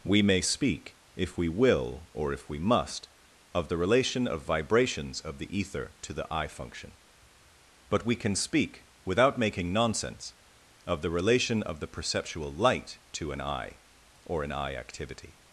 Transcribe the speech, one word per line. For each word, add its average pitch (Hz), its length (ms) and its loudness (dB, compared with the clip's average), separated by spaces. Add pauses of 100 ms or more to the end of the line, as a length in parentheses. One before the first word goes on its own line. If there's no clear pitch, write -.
We 104 180 6
may 98 200 6
speak, - 560 -2 (180)
if - 220 -2
we 87 100 2
will 80 640 2
or 73 200 -2
if - 160 -8
we 73 80 -6
must, 90 500 0 (460)
of 85 160 0
the 87 80 0
relation 123 500 2
of 78 140 -2
vibrations 80 800 0
of 78 180 -10
the 80 180 -8
ether 87 460 -4
to - 120 -10
the 73 180 -4
eye 78 160 -2
function; - 460 -12 (960)
but 104 160 2
we 117 100 4
can 101 200 0
speak, - 500 0 (200)
without 120 320 4
making 101 360 0
nonsense, 104 600 -2 (540)
of 87 140 -2
the 85 100 0
relation 107 520 2
of 87 160 -8
the - 80 -6
perceptual - 640 -6
light 87 460 0 (140)
to 76 200 -6
an 69 100 -6
eye, 67 360 -6 (480)
or 82 180 -2
an 71 100 -6
eye 69 220 -4
activity. 67 640 -12 (140)